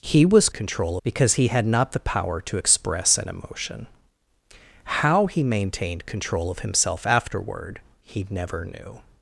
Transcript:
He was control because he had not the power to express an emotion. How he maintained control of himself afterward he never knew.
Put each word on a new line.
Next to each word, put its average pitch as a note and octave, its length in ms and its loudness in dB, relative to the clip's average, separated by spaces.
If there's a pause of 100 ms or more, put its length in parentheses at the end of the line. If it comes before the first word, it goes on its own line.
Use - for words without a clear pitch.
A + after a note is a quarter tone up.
He D#3 240 6
was G3+ 280 6
control F2+ 520 -4
because B2 300 2
he B2+ 140 4
had A2+ 180 2
not A#2 260 2
the - 80 -2
power F2+ 420 -2
to - 160 -4
express - 640 2
an - 100 -6
emotion. F#2 600 -10 (960)
How F3+ 420 2
he F3 160 -2
maintained G2 640 -2
control F2+ 440 -4
of F2+ 100 -6
himself G2 460 -2
afterward G2 760 -2 (240)
he G2 260 -6
never F2 340 -6
knew. - 360 -14 (220)